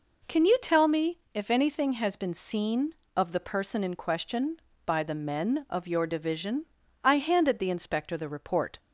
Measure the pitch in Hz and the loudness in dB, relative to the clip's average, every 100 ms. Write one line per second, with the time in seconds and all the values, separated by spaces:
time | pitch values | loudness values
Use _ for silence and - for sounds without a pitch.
0 | _ _ - 330 339 494 - 320 311 311 | _ _ -2 2 6 4 4 4 6 4
1 | 320 349 _ 208 202 240 294 - 277 233 | 0 -4 _ -8 0 2 2 0 -2 0
2 | 214 - 185 170 - 214 214 233 294 - | -2 -2 -6 -6 -4 -2 0 0 -2 -4
3 | _ - 175 170 - 196 196 220 190 175 | _ -2 0 -2 -2 -4 -2 -2 -2 -4
4 | - 165 - 240 277 330 _ _ - 160 | -4 -4 -2 -2 -2 -6 _ _ -2 -2
5 | 151 151 147 147 190 285 277 180 170 170 | -2 -4 -4 -2 0 -2 -2 -8 -2 -2
6 | 165 165 160 160 190 262 330 _ _ _ | 0 -2 -2 -4 -4 -6 -6 _ _ _
7 | 262 285 294 359 294 214 185 175 - 156 | 2 2 2 2 2 2 -2 -4 -2 -4
8 | - 165 156 147 - 175 110 - _ | -4 -6 -6 -8 -2 -2 -2 -8 _